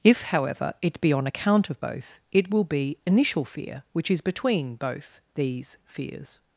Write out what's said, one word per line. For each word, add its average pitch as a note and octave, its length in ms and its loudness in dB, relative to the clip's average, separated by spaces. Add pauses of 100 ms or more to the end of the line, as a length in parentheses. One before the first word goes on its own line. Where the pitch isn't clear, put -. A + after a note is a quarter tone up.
If, A#3 200 8
however, C3+ 580 -2
it E3+ 180 -2
be D#3 140 2
on C#3 140 0
account G#3 440 2
of D3+ 120 -8
both, - 400 -10 (120)
it F#3+ 200 2
will G#3+ 120 2
be C#3+ 420 -4
initial F#3+ 380 2
fear, - 400 -12 (100)
which E3 180 -2
is E3 100 2
between F3 540 -2
both C3 440 -8 (140)
these C3 520 -4
fears. - 540 -12 (160)